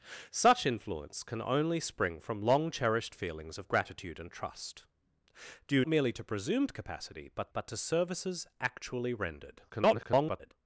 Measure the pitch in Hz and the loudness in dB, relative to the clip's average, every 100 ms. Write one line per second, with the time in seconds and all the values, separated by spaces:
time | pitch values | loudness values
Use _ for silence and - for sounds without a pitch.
0 | - - - - 240 247 143 113 - 80 | -16 -16 -10 6 8 8 4 0 -2 -6
1 | 73 - - 110 - 135 160 165 - - | -6 -12 -8 -6 0 2 2 0 -2 0
2 | 92 80 - 107 107 139 160 - 120 113 | 0 0 -6 0 4 4 4 0 2 2
3 | - - 90 78 80 80 95 113 - 92 | -2 -6 -6 -6 -10 -12 0 0 0 -8
4 | 90 80 85 - - - - - _ _ | -12 -10 -12 -10 -10 -10 -14 -14 _ _
5 | _ _ _ - - - - 139 131 156 | _ _ _ -20 -20 -20 0 2 4 4
6 | 131 110 - 104 104 240 277 - 101 85 | 2 -2 -6 -4 0 0 0 -2 -10 -10
7 | - - 71 - 101 - - 110 - 160 | -10 -14 -10 -8 -4 -6 -4 -8 0 0
8 | 175 180 190 175 - _ 123 - - 123 | 0 -2 -6 -6 -10 _ -6 -6 -8 -4
9 | 123 117 90 73 - - _ - 208 - | -4 -2 -4 -6 -16 -20 _ 2 4 4
10 | - 131 156 98 - _ | 4 2 4 -4 -6 _